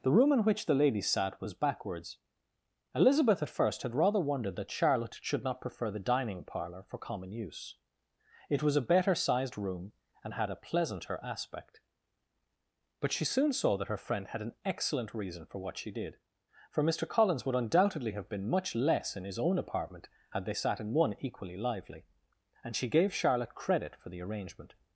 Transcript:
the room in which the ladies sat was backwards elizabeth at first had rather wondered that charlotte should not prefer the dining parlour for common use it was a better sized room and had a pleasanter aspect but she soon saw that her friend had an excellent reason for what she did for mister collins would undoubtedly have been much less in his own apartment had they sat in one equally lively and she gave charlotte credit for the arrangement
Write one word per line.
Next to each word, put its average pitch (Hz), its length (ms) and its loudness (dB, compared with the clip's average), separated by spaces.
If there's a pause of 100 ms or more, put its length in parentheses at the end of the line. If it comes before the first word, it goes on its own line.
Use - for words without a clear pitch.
the 131 80 4
room 254 200 8
in 247 120 4
which 208 220 2
the 156 80 2
ladies 135 360 4
sat 98 300 0
was 101 140 -6
backwards 98 640 -4 (800)
elizabeth 240 460 6
at 143 80 -4
first - 340 0
had 117 120 -4
rather 196 240 4
wondered 135 360 -2
that 98 160 -6
charlotte 127 500 0
should - 220 -2
not 131 180 -4
prefer 117 300 -4
the 104 80 -4
dining 110 440 0
parlour 87 400 -6
for - 140 -10
common 95 340 -8
use 104 460 -8 (720)
it 143 140 2
was 147 120 4
a 147 60 6
better 180 320 4
sized 131 460 0
room 95 320 -4 (320)
and 107 100 -8
had 107 160 -2
a 95 60 -4
pleasanter 127 680 -4
aspect - 600 -10 (1160)
but 139 120 -2
she - 120 -4
soon 277 300 2
saw 107 240 0
that 98 120 -4
her 104 80 -2
friend 101 320 -4
had 110 120 -6
an 107 140 -6 (100)
excellent 143 480 -2
reason 90 320 -6
for - 140 -10
what 92 180 -8
she - 140 -8
did 101 260 -6 (540)
for - 100 0
mister 156 240 0
collins 185 400 2
would 131 80 2
undoubtedly 127 600 2
have 98 140 -6
been 101 220 -4
much 185 240 0
less 127 420 2
in 92 80 -6
his 95 140 -6
own 160 220 2
apartment 87 500 -4 (220)
had 98 140 -2
they 101 100 -2
sat 110 240 0
in 107 140 -4
one 135 260 2
equally 95 380 -8
lively 98 480 -6 (580)
and 117 120 -6
she 131 120 -2
gave 170 260 4
charlotte 123 400 0
credit 123 420 -2
for - 140 -14
the 87 100 -8
arrangement 95 540 -8 (220)